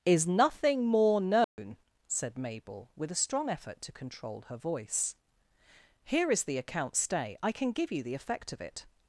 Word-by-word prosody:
'Is 175 Hz, -2 st, +6 dB
nothing 270 Hz, -, +4 dB
more 220 Hz, -2 st, +5 dB
known?' 185 Hz, -, +1 dB, 0.3 s
said 125 Hz, -1 st, -2 dB
Mabel, 110 Hz, -3 st, -10 dB
with 155 Hz, +3 st, -6 dB
a 180 Hz, -, +1 dB
strong 275 Hz, 0 st, +1 dB
effort 175 Hz, -, -7 dB
to -, -, -10 dB
control 120 Hz, -4 st, -11 dB
her 120 Hz, -, -10 dB
voice. 125 Hz, -4 st, -2 dB, 0.9 s
'Here 320 Hz, +3 st, +2 dB
is -, -, +4 dB
the 140 Hz, -2 st, -4 dB
account 130 Hz, -, -5 dB
stay, 100 Hz, -, 0 dB
I 215 Hz, +3 st, +1 dB
can 255 Hz, +1 st, -2 dB
give 330 Hz, +4 st, -3 dB
you -, -, -2 dB
the 120 Hz, +1 st, -7 dB
effect 235 Hz, +13 st, -6 dB
of -, -, -13 dB
it. -, -, -11 dB
170 Hz, 180 wpm, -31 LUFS, -, 0.9 s, Is